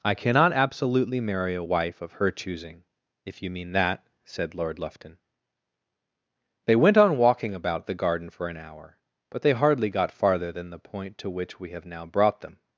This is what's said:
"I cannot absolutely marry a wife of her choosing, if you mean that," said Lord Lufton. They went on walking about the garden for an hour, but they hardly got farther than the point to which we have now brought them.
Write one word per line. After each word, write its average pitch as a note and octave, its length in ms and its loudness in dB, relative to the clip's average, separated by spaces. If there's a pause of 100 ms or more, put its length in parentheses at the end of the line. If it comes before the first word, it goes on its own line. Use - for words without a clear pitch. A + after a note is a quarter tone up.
"I G#2 120 2
cannot C#3+ 360 4
absolutely B2+ 680 0
marry F#2+ 340 -2
a F2+ 100 -4
wife E2+ 400 -2
of E2+ 120 -12
her F#2+ 180 2
choosing, E2+ 520 -10 (420)
if - 180 -12
you F#2 80 -6
mean F2 220 -8
that," F#2 320 2 (180)
said E2 320 -6
Lord E2 240 -4
Lufton. E2 380 -10 (1500)
They A2+ 100 6
went F#3+ 200 6
on G3 200 6
walking A#2+ 360 2
about E2+ 320 -4
the F#2+ 100 -4
garden E2+ 340 -2
for F2 180 -8
an E2+ 100 -8
hour, D#2 420 -18 (300)
but - 120 -8
they D3 100 4
hardly B2+ 380 2
got F#2 240 0
farther F2 400 0
than F2 160 -8
the E2+ 100 -14
point G2 380 -12
to G2+ 120 -8
which F2+ 300 -6
we F2 120 -10
have F2 140 -12
now E2+ 200 -12
brought G2+ 340 2
them. D#2+ 200 -16 (180)